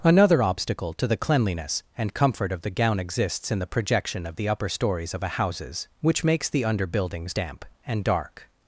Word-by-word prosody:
Another 175 +1 +8
obstacle 90 -2 -1
to 125 - -1
the 115 -2 +2
cleanliness 100 - +1
and 105 -3 -2
comfort 115 -7 +1
of 90 -3 -5
the 105 - -3
gown 110 0 +2
exists 90 -1 -2
in 105 - +1
the 90 - -4
projection 100 -5 0
of 85 -1 -8
the 105 +4 -2
upper 105 -1 -1
stories 85 -4 -1
of - - -6
a - - -1
houses, - - -3
which 160 +1 +3
makes 160 -2 +3
the 135 -5 0
under 105 -4 0
buildings 90 -1 -3
damp - - -5 0.2
and 110 -5 -3
dark. - - -2
105 Hz, 200 wpm, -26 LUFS, 90-120 Hz, 0.2 s, Another